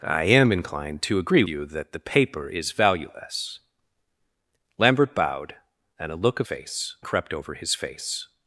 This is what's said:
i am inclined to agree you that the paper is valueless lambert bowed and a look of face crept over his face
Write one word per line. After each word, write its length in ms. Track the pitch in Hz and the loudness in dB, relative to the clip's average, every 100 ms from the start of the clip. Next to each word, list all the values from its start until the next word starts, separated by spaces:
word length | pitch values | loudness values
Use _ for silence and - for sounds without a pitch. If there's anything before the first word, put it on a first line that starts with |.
i 220 | - 78 | -2 0
am 280 | 85 131 127 | 6 6 6
inclined 500 | 92 - 73 73 73 | 2 -2 -8 -8 -6
to 160 | - 101 | -2 -2
agree 240 | 87 180 90 | 2 2 2
you 180 | 73 73 | -2 -8
that 260 | 78 - | -8 -8
the 60 | 80 | -12
paper 500 | - 143 135 80 71 | 0 2 2 -2 -8
is 240 | 87 78 | -8 -6
valueless 880 | - 104 90 71 - - - - - _ _ _ _ _ _ _ _ _ _ _ - | 2 4 4 -6 -14 -12 -10 -10 -14 _ _ _ _ _ _ _ _ _ _ _ 4
lambert 360 | 117 131 143 | 4 6 2
bowed 400 | - 78 67 73 - _ _ _ _ | 2 -2 -2 -10 -16 _ _ _ _
and 120 | 82 | -8
a 40 | |
look 240 | 80 113 - | 0 0 0
of 100 | |
face 520 | 127 - - - - - | -6 -6 -8 -10 -10 -12
crept 320 | - 95 - | -4 -4 -2
over 220 | 78 71 | -10 -10
his 200 | 73 - | -10 -6
face 520 | - - - - - - _ | -6 -6 -10 -10 -10 -12 _